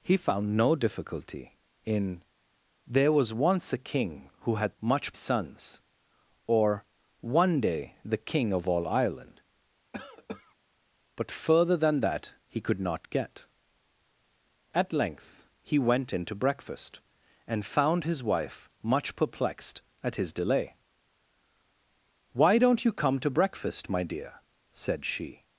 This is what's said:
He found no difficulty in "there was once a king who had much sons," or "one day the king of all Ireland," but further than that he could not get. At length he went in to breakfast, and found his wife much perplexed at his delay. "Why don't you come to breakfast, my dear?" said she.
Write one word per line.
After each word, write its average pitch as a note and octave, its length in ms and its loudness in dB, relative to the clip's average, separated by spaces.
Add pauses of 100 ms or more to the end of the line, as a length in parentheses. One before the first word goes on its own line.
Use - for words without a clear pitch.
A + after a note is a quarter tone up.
He F#3 160 2
found G#2 400 0
no B2 180 4
difficulty E2 800 -6 (280)
in G2 380 -2 (640)
"there C3+ 240 4
was C3+ 220 2
once E3 380 0
a B2+ 60 0
king - 540 -4 (100)
who A2+ 140 0
had G#2 240 -2
much B2 320 0
sons," - 720 -4 (640)
or G#2+ 400 2 (340)
"one D#3+ 400 2
day E2 460 -2
the A2 180 -2
king A#2 300 0
of F2+ 160 0
all F2 180 2
Ireland," F#2+ 540 -2 (1700)
but - 140 -4
further E3+ 460 2
than D3+ 240 2
that F#2 340 -2 (140)
he - 120 -6
could G2+ 200 -2
not F2 320 -4
get. - 340 -6 (1300)
At F#3 180 0
length G#2+ 540 -4 (160)
he - 160 0
went B2 340 2
in F2+ 140 -2
to G2+ 180 -6
breakfast, - 580 -6 (440)
and G#2+ 280 -4
found D#3 300 2
his D3 200 -4
wife E2+ 440 -2 (140)
much B2+ 320 0
perplexed - 680 -4 (200)
at B2 140 -4
his F#2 180 -4
delay. F#2 400 -2 (1600)
"Why E3+ 260 4
don't B3 260 4
you A#3 80 4
come C3+ 280 0
to C3+ 200 0
breakfast, - 500 -2
my F#2 120 0
dear?" D#2 400 -8 (300)
said - 340 -6
she. - 400 -8 (120)